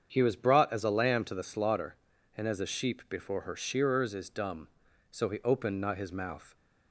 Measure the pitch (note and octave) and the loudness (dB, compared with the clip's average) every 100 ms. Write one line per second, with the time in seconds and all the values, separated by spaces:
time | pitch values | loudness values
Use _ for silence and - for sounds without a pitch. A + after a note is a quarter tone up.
0 | _ C3+ A#2+ F#2+ B2 C#3+ - A2+ G#2+ G#2 | _ 2 2 4 6 6 6 2 2 4
1 | B2 A#2+ G#2 F#2+ - A2 G#2 G#2 D2+ - | 4 2 0 -6 -6 -2 0 0 -4 -12
2 | _ _ _ - A2 G2 F#2 - C3 - | _ _ _ -6 -4 -2 -4 -2 -4 -4
3 | - F2+ - G2 - D#2+ - B2+ C#3 C3 | -8 -10 -4 -6 -4 -8 -4 0 2 2
4 | B2 G2+ F2 - G2 E2 D2+ _ _ _ | 0 -4 -8 -6 -6 -6 -12 _ _ _
5 | _ - A2 G#2+ A#2+ C3 A2 G2 G2+ F#2+ | _ -4 -2 0 0 0 0 -2 -4 -4
6 | F#2+ F#2 F#2 D#2+ - _ _ _ _ | -6 -6 -8 -10 -16 _ _ _ _